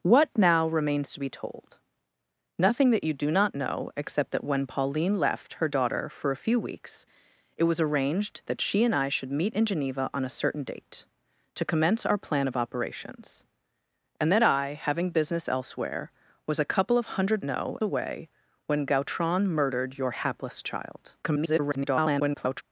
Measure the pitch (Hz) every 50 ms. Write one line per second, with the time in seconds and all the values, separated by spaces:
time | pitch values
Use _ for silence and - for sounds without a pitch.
0 | - 175 220 277 311 - _ 226 190 175 170 165 160 160 165 160 151 147 147 147
1 | 143 - - - 139 135 - - - - - - _ _ - _ _ _ _ _
2 | _ _ _ _ _ _ _ _ _ _ _ - - 202 240 - 277 254 233 -
3 | - 156 151 - 143 151 160 190 208 202 - 143 135 - - - - - - 147
4 | 147 - - - 139 _ - - - 147 143 135 135 131 - 143 135 139 139 156
5 | 165 190 208 196 151 123 - - - - - - 165 151 143 135 127 117 113 -
6 | - - - - - 143 139 - - 214 240 240 143 - - - - - - -
7 | - _ _ _ _ _ _ _ _ _ _ - 170 165 165 165 160 151 151 143
8 | 135 139 151 196 208 - _ - _ - 127 - - - - 202 233 240 185 143
9 | 135 139 - - - 127 139 143 170 214 - - 220 214 202 160 143 135 131 135
10 | 131 - - 135 131 127 - - - - - 147 135 - - - _ _ - -
11 | - _ _ _ _ _ _ _ _ _ _ - 170 - 170 156 156 170 214 226
12 | - - 208 202 - - 160 139 139 135 120 127 120 - - 123 113 - - -
13 | - - - - - - - - - _ _ _ _ _ _ _ _ _ _ _
14 | _ _ _ _ 156 160 185 220 233 170 139 139 139 139 147 147 - 151 147 165
15 | 180 180 160 165 156 - 170 170 - - 127 131 127 - - - 117 69 69 -
16 | - - _ _ _ _ _ _ _ - 151 160 147 - - - 190 - 240 240
17 | 233 - - - 190 196 220 202 - 139 131 - 90 101 - - 214 196 147 127
18 | - 69 62 - 160 _ _ _ _ _ _ _ _ - 147 147 143 131 151 135
19 | 139 - - - 170 165 175 190 202 190 165 151 143 135 123 123 131 131 135 135
20 | 131 127 117 - - 139 123 - - 127 - - - - - - - - - -
21 | _ - - _ - - 151 143 156 147 156 156 143 143 143 139 139 - 135 131
22 | 156 160 143 143 147 147 143 - - 127 131 - - _